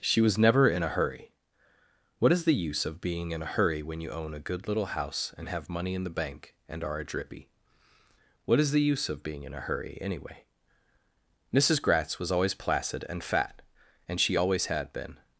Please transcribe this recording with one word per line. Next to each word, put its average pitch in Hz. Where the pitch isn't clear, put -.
She -
was 110
never 113
in 87
a 82
hurry. -
What 127
is 170
the 160
use 82
of 82
being 85
in 80
a 82
hurry 82
when 80
you 80
own 78
a 76
good 90
little 104
house -
and 80
have 82
money 87
in 92
the 87
bank 76
and 82
are 76
a 76
drippy? -
What 131
is 147
the 147
use 147
of 71
being 76
in 69
a 69
hurry, 69
anyway? -
Missus 143
Gratz 80
was 85
always 92
placid -
and 87
fat, -
and 87
she -
always 92
had 73
been. 67